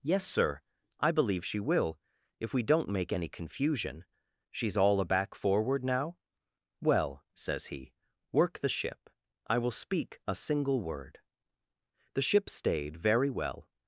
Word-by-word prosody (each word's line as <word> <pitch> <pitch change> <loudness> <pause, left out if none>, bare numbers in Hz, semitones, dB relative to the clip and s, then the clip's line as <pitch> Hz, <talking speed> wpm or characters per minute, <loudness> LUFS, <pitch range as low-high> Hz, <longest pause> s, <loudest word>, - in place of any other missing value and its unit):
"Yes, 190 +6 +2
Sir, 75 - +3 0.4
I 155 - +4
believe 105 - +1
she 105 - -2
will, 80 -5 +1 0.4
if 115 - -6
we 125 -2 +2
don't 155 +3 +3
make 95 -1 -2
any 90 -5 -2
confusion; 90 - -3 0.4
she's 110 -5 -3
all 100 0 +5
aback 95 +1 0
forward 110 +7 +1
now?" 135 +7 -1 0.6
"Well," 70 +2 +1
says - - 0
he, 65 -2 -10 0.4
"work - - +2
the - - 0
ship, - - -3 0.4
I 115 +2 +2
will 120 +1 0
speak 170 - -2
a 95 - -1
single 140 - +2
word." 70 -7 -8 0.9
The 135 - 0
ship 200 +9 +4
stayed 75 0 +1
very 115 +9 +3
well. 130 - -5
110 Hz, 145 wpm, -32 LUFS, 90-140 Hz, 0.9 s, all